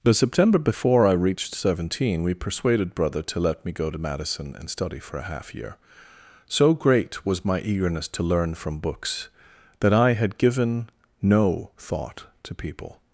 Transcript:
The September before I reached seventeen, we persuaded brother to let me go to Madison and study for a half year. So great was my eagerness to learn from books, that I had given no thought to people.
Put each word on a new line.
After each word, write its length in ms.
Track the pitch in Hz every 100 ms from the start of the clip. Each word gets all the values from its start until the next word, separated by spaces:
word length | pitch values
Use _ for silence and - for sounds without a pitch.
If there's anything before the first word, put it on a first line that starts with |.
The 120 | 123
September 420 | 110 123 - 208 196
before 480 | 147 - 127 123
I 60 | 101
reached 420 | 90 90 92 -
seventeen, 680 | - 101 87 82 - 127 82
we 100 | 87
persuaded 640 | 90 - - 127 117 90
brother 260 | - 80 76
to 180 | - 85
let 240 | 85 78
me 80 | 90
go 200 | 82 80
to 80 | 80
Madison 560 | 78 71 78 - 71
and 120 | - -
study 300 | - 85 67
for 200 | - 73
a 40 |
half 300 | 92 76 -
year. 240 | - 57 - _ - - - - - _
So 260 | - 147
great 500 | 160 139 123 - -
was 220 | 98 90
my 160 | 98 92
eagerness 460 | 107 98 90 82 -
to 160 | -
learn 320 | 85 87 85
from 240 | 80 78 78
books, 500 | 80 - - - - _ - - _ _
that 120 | 104
I 220 | 107 123
had 240 | 113 110 -
given 500 | 123 127 117 117 117 _ _ _
no 500 | 98 104 101 82 85 _
thought 520 | - 78 65 - - _
to 100 | -
people. 480 | 92 78 - - - _